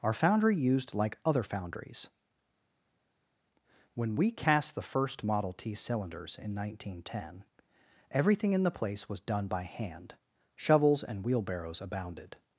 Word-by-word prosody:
Our 110 - +3
foundry 215 - +5
used 130 -2 +2
like 105 +1 -1
other 150 -7 +3
foundries. 95 -4 -6 1.9
When 115 -2 -2
we 205 - +4
cast 150 -9 +3
the - - -5
first 135 -3 -2
"Model 105 -3 0
T" 105 +3 -7
cylinders 90 -8 -4
in 105 -1 -6
nineteen 100 -3 -7
ten, - - -8 0.7
everything 200 +8 +4
in 190 0 +3
the 180 - +4
place 100 -7 -4
was 100 -3 -5
done 100 0 -3
by 95 -1 -2
hand; 90 - -9 0.4
shovels 150 -2 +6
and 105 -4 -7
wheelbarrows 90 -9 -1
abounded. 95 -3 -8
110 Hz, 140 wpm, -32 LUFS, 100-140 Hz, 1.9 s, shovels